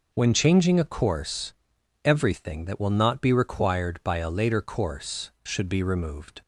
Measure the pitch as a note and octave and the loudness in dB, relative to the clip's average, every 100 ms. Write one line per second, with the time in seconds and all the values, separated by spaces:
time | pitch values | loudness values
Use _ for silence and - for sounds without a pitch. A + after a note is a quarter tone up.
0 | _ - A#2+ A2+ D3 F#3 F3 F3+ D#3 - | _ 0 2 4 6 6 6 2 0 -2
1 | A#2 D#2 - - - _ _ _ _ _ | -2 -2 -6 -10 -10 _ _ _ _ _
2 | D3 D3+ B2 F2 - D#2 E2+ G2+ G2+ G2+ | 0 2 2 -2 -6 -8 -8 -4 0 4
3 | A2+ C3 B2+ B2 B2 - G2+ F2+ F2 E2+ | 2 2 2 2 0 0 0 0 -2 -4
4 | - E2+ E2 F2 A2+ A2 - - F#2 D2 | -4 -2 -2 -2 0 -2 -4 -4 -4 -6
5 | - - - _ - - F#2 F#2+ F#2 F2+ | -10 -10 -12 _ -8 -6 -2 -2 0 -2
6 | D#2+ D2 - - | -4 -8 -14 -20